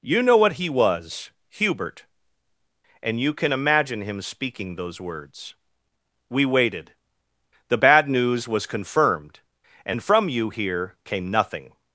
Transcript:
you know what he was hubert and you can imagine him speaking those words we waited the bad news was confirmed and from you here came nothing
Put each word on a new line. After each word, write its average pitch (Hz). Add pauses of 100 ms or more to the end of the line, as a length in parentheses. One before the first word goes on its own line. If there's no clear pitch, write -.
you 185
know 247
what 214
he 175
was 98 (200)
hubert 135 (960)
and 113
you 147
can 151
imagine 135
him 101
speaking 98
those 87
words 78 (720)
we 135
waited 120 (760)
the 120
bad 143
news 123
was 110
confirmed 101 (440)
and 113
from 208
you 117
here 92 (100)
came 95
nothing 90 (180)